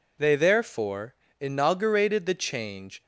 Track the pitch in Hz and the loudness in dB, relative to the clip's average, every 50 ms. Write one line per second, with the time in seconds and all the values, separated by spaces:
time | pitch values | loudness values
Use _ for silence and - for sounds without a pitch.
0 | _ _ _ _ 147 151 147 139 156 180 208 226 233 - - - 110 101 98 101 | _ _ _ _ 2 2 4 6 6 4 4 4 2 -4 -6 -4 -4 -4 -4 -6
1 | 107 127 _ _ _ _ _ _ 143 139 139 139 139 156 185 185 214 220 214 208 | -8 -12 _ _ _ _ _ _ -8 -6 -2 0 2 2 2 2 0 0 2 2
2 | 202 214 208 214 170 180 185 - - - - 120 110 104 101 95 95 95 - - | 2 2 0 -2 -2 -4 -4 -4 -6 -6 -6 -6 -8 -8 -10 -12 -14 -16 -18 -18
3 | _ | _